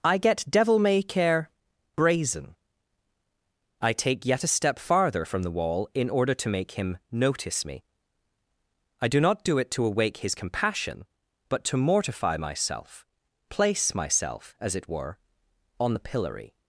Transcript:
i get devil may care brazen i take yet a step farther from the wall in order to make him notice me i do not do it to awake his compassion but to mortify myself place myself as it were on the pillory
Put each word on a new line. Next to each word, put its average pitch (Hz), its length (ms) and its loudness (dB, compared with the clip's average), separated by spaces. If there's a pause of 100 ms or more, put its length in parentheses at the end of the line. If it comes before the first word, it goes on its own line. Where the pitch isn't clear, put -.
i 175 140 4
get 214 320 2
devil 220 300 6
may 196 240 4
care 165 480 0 (440)
brazen 156 600 0 (1300)
i 113 120 2
take - 320 -2
yet 127 180 2
a 165 40 -2
step - 320 0
farther 160 460 2
from 92 180 -2
the 87 80 -2
wall 85 420 -2
in 127 160 0
order 131 240 0
to - 160 -4
make 92 220 -2
him 92 260 -4 (140)
notice 123 540 -2
me 67 180 -12 (1160)
i 123 80 0
do 135 120 4
not 175 240 2
do 156 160 2
it 127 120 -2
to 120 140 0
awake 107 320 2
his - 160 -4
compassion - 720 -4 (440)
but 127 160 -2
to - 120 0
mortify 131 600 0
myself - 680 -6 (440)
place - 440 0
myself 73 680 -4
as 95 160 -4
it 92 140 -6
were 78 280 -6 (600)
on 120 140 2
the 110 80 -2
pillory 62 540 -6 (140)